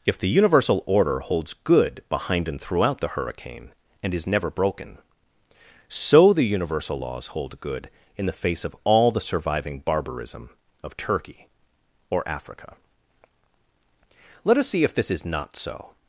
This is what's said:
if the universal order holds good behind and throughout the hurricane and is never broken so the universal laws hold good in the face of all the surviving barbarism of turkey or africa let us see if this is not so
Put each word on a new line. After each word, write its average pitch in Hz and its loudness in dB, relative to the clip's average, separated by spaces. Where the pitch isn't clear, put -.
if 98 0
the 95 -2
universal 147 4
order 85 2
holds 80 -4
good - 2
behind 85 -2
and 73 -8
throughout 101 0
the 71 -2
hurricane 60 -10
and 90 -4
is 82 -4
never 95 0
broken - -4
so 180 6
the 160 2
universal 80 -2
laws 64 -8
hold 71 -8
good 65 -8
in 98 -4
the 92 -2
face 87 -4
of - -8
all 113 6
the 107 -2
surviving 76 -4
barbarism 64 -6
of - -12
turkey - -6
or 90 -2
africa - -12
let 240 6
us 269 0
see 170 2
if 127 2
this - 0
is 87 -2
not 80 -6
so - -10